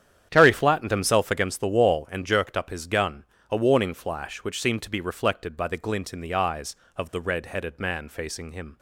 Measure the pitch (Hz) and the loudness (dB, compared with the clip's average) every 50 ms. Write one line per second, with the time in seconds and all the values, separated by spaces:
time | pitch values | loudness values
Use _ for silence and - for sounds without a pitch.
0 | _ _ _ _ _ _ - 156 160 131 110 - 143 143 156 - 120 104 110 101 | _ _ _ _ _ _ 6 8 8 8 8 6 2 2 2 2 0 -2 -2 0
1 | 92 - 113 107 98 - 101 92 98 92 - - - 98 98 117 120 101 85 76 | 2 4 4 4 4 2 0 0 0 -2 -2 -4 -4 0 4 6 6 6 4 2
2 | 78 - 92 95 92 95 107 104 92 - - 98 - - 95 85 82 85 107 104 | -2 -6 -8 -8 -2 2 2 2 2 0 -4 -6 -6 -6 -10 -12 -6 -2 0 0
3 | 101 85 71 71 - _ _ _ _ _ 107 110 117 127 139 127 104 90 82 - | 0 0 -4 -10 -20 _ _ _ _ _ -2 2 4 4 4 4 2 0 -4 -6
4 | - 90 82 76 71 - - - - 104 - - - 127 113 110 - - 107 98 | -6 -6 -6 -6 -8 -10 -12 -10 -10 -8 -8 -2 -2 -2 -2 -2 -4 -6 -6 -4
5 | 85 90 - - - 110 95 - - 85 78 82 85 85 92 85 - 110 107 101 | -4 -6 -6 0 0 0 0 0 -8 -10 -6 -4 -4 -4 -4 -6 -4 -4 -4 -4
6 | 90 - - 90 82 82 90 92 95 87 80 78 73 - - _ _ _ _ - | -4 -8 -10 -10 -6 -2 0 0 0 0 -2 -6 -10 -12 -14 _ _ _ _ -10
7 | 92 82 - 90 85 95 90 85 - - - 98 85 82 80 - 95 92 87 78 | -8 -6 -6 -6 -2 -2 -2 -2 -4 -6 -8 -6 -6 -8 -8 -6 -4 -4 -4 -6
8 | 73 76 - - 82 80 - - 85 80 80 92 82 78 73 _ | -8 -10 -10 -10 -8 -8 -8 -10 -10 -10 -10 -12 -12 -12 -14 _